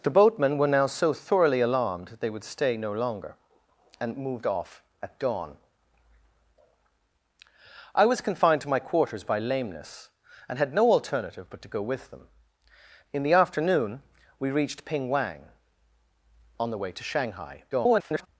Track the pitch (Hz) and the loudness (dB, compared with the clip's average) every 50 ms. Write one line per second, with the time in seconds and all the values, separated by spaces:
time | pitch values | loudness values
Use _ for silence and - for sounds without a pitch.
0 | - 147 131 190 208 226 220 - 143 135 147 143 147 143 143 139 139 131 - - | 0 6 6 8 8 8 6 4 0 0 2 2 2 4 4 2 2 0 0 0
1 | 175 160 135 - - - 202 190 170 151 131 127 120 117 127 131 120 101 90 87 | 0 0 0 -2 -2 0 4 4 4 4 4 2 2 2 2 0 0 -2 -4 -6
2 | 90 90 117 - - 113 107 107 - - - - 147 131 117 110 110 107 104 110 | -10 -14 -10 -8 -6 -6 -6 -8 -12 -14 -4 -2 -2 -2 0 -2 -4 -6 -4 -4
3 | 120 123 110 98 - - - _ _ _ _ _ _ _ _ _ _ _ - _ | -4 -4 -4 -8 -10 -14 -16 _ _ _ _ _ _ _ _ _ _ _ -10 _
4 | - 117 113 135 135 135 131 117 117 117 98 90 85 - - - _ _ _ _ | -6 -6 -6 -6 -8 -8 -8 -4 -4 -4 -4 -4 -6 -8 -16 -20 _ _ _ _
5 | - - _ _ 139 127 113 95 82 76 69 _ _ _ _ _ _ _ _ _ | -16 -16 _ _ -4 -4 -4 -4 -8 -10 -14 _ _ _ _ _ _ _ _ _
6 | _ _ _ _ _ _ _ _ _ _ _ _ _ _ _ _ _ _ _ _ | _ _ _ _ _ _ _ _ _ _ _ _ _ _ _ _ _ _ _ _
7 | _ _ _ _ _ _ _ _ - _ _ _ - - - - - - _ - | _ _ _ _ _ _ _ _ -20 _ _ _ -20 -20 -20 -20 -20 -4 _ 4
8 | 208 233 247 - - 214 180 - - 170 156 143 - 143 170 160 - - - 165 | 4 6 4 0 -2 -4 0 4 4 4 4 4 2 -2 -2 -2 -2 0 2 2
9 | 143 - 117 101 87 - 110 107 110 123 135 135 127 104 85 76 - - - - | 2 2 -2 -10 -4 -2 -2 -2 -2 -2 -2 -2 -4 -6 -8 -12 -14 -16 -18 -20
10 | - _ _ _ _ - - - - - - 135 147 131 139 190 226 240 202 151 | -20 _ _ _ _ -20 -20 -20 -12 -10 -2 -2 -2 0 2 2 4 4 4 2
11 | - - - 127 104 85 - - 92 - - - - - - 101 101 113 131 123 | 2 -2 -4 -4 -4 -6 -10 -14 -16 -14 -16 -18 -14 -8 -6 -6 -4 -4 -6 -6
12 | - - - 64 - _ _ _ _ _ _ _ _ _ _ _ - - - - | -8 -18 -20 -20 -20 _ _ _ _ _ _ _ _ _ _ _ -20 -20 -20 -20
13 | _ _ - 143 139 147 165 185 180 180 - 156 156 180 185 151 117 101 110 139 | _ _ -6 -4 2 4 6 6 6 4 0 -2 0 2 2 2 0 -2 -6 -12
14 | _ _ _ _ _ _ _ _ 135 135 135 151 147 131 - - _ - 160 143 | _ _ _ _ _ _ _ _ -6 -2 0 0 -2 -2 -6 -12 _ -6 -6 -4
15 | 131 123 131 143 123 98 80 71 69 85 _ _ _ _ _ _ _ _ _ _ | -2 -2 -2 -2 -2 -4 -8 -12 -18 -20 _ _ _ _ _ _ _ _ _ _
16 | _ _ _ _ _ _ _ _ - _ _ - 120 117 113 101 101 92 87 - | _ _ _ _ _ _ _ _ -20 _ _ -6 -6 -4 -4 -6 -6 -6 -8 -10
17 | - - - 151 131 113 92 95 85 71 69 - _ _ - 127 110 170 - - | -12 -4 -4 -4 -4 -4 -8 -12 -14 -14 -16 -20 _ _ -2 0 2 4 2 2
18 | - - 151 - - _ _ | 2 -2 -6 -6 -6 _ _